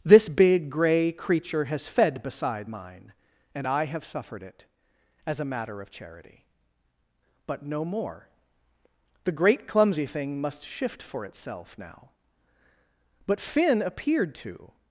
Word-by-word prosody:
This 215 +1 +11
big 180 -2 +5
grey 165 +2 +3
creature 165 -3 -1
has 150 +1 -5
fed - - +3
beside 105 +1 -5
mine, 95 -2 -14 0.4
and 140 -2 -5
I 145 +4 +1
have 155 0 -7
suffered 110 -9 -9
it, 95 - -19 0.6
as 155 -2 -4
a 150 - -3
matter 110 -6 -6
of 100 - -16
charity; 85 -1 -18 1.0
but 145 - -7
no 150 +1 -4
more. 205 +7 -7 0.9
The 185 - 0
great 185 - +3
clumsy 205 -8 +4
thing 140 0 -6
must 145 0 -6
shift - - -6
for - - -9
itself - - -12
now." - - -18 1.1
But 200 +1 0
Finn 290 -8 +3
appeared 290 - -1
to - - -14
150 Hz, 135 wpm, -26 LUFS, 130-185 Hz, 1.1 s, This